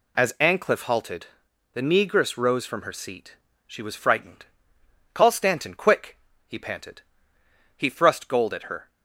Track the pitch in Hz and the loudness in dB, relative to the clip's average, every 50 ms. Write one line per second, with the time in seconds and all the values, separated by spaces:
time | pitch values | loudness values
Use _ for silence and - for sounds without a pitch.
0 | _ _ _ 120 127 117 - _ 147 165 185 185 - - 123 - - - 120 113 | _ _ _ 0 0 0 2 _ 2 2 2 0 -2 -2 -4 -2 0 -2 -2 -2
1 | - - 92 85 - - _ _ _ _ _ _ _ _ _ 120 127 147 175 196 | -2 -6 -12 -12 -12 -18 _ _ _ _ _ _ _ _ _ -6 -2 2 2 2
2 | 208 185 - 190 139 - - 120 123 123 127 123 - - 120 107 - 101 - - | 2 2 0 0 0 0 -4 -2 0 0 0 0 -4 -8 -10 -10 -10 -12 -14 -12
3 | - - 92 87 _ - - _ _ _ _ _ _ _ - - 107 107 104 - | -14 -14 -14 -16 _ -20 -20 _ _ _ _ _ _ _ -14 -12 -10 -10 -12 -2
4 | - 127 113 110 - 87 87 _ - _ _ _ _ _ _ _ _ _ _ _ | 2 2 2 2 0 -14 -20 _ -20 _ _ _ _ _ _ _ _ _ _ _
5 | _ _ _ - 202 240 233 - - 190 180 147 - - - - - 214 202 - | _ _ _ 4 4 4 4 2 0 -2 -2 -2 -6 -12 -14 0 4 4 4 4
6 | - - _ _ _ _ _ _ _ _ - 113 - - 98 85 - - - - | 0 -20 _ _ _ _ _ _ _ _ -14 -12 -8 -10 -10 -10 -12 -18 -20 -20
7 | _ _ _ _ _ _ _ _ _ _ _ _ _ _ _ _ 143 135 - - | _ _ _ _ _ _ _ _ _ _ _ _ _ _ _ _ -6 -6 -2 4
8 | 165 165 - - - _ 135 123 117 104 92 87 - - 85 82 - _ _ _ | 4 4 4 2 -8 _ 0 0 0 0 -4 -8 -10 -12 -14 -14 -14 _ _ _